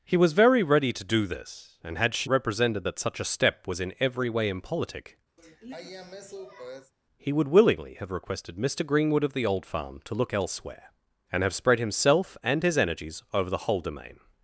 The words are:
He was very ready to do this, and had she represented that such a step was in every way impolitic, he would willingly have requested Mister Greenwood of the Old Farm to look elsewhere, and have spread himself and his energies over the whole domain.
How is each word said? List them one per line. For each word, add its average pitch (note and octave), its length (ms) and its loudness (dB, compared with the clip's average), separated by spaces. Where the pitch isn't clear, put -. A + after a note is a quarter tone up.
He - 140 0
was E3+ 160 4
very A3+ 300 6
ready C#3+ 300 4
to - 100 -8
do G#2+ 220 2
this, - 580 -10
and E2+ 140 -8
had A#2 160 2
she - 160 -6
represented A#2 580 0
that - 160 -4
such - 200 -4
a G2 60 -6
step - 420 0
was F2+ 120 -4
in F#2 200 -6
every B2+ 300 -2
way A2 200 0
impolitic, - 680 -8
he C#3+ 140 -4
would D3 180 0
willingly A2 460 6
have F#2+ 160 -8
requested F#2 460 -8
Mister C3 240 -4
Greenwood D3+ 420 2
of C#3+ 100 -4
the B2 120 -2
Old G2 200 -2
Farm C#2+ 400 -8
to - 80 -8
look A2 180 -2
elsewhere, - 600 -6
and F#2 120 0
have F#2+ 100 0
spread A#2+ 260 2
himself C#3 600 0
and D3 220 -2
his E3+ 140 0
energies E2 440 -2
over F#2 160 0
the F#2 160 -4
whole F#2+ 160 0
domain. C2 380 -10